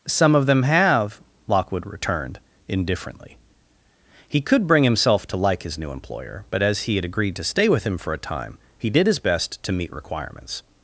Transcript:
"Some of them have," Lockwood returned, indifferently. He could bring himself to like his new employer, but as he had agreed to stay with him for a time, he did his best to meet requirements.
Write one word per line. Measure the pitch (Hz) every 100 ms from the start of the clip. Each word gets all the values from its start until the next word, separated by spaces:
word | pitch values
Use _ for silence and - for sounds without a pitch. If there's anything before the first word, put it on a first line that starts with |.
| -
"Some | - 156
of | 151
them | 135 135
have," | 131 160 190 131 104 - _ _ -
Lockwood | 98 - 92 80
returned, | 82 - 82 64 - _ _ -
indifferently. | 95 90 90 - - - - _ _ _ _ _ _ _ - _
He | 147
could | 139 269 170
bring | 156
himself | 131 113 127 104 -
to | 95
like | 98 92
his | 85 78
new | 78
employer, | 67 - 57 62 71 -
but | 98
as | 101 104
he | - 98
had | 87
agreed | 98 101 92
to |
stay | - - 220
with | 139
him | 110 90
for | -
a | 78
time, | - 73 55 - _ _
he | 117
did | 127 190
his | 165
best | 98 85 - -
to | -
meet | 92 87
requirements. | 73 - 78 67 - - - _ _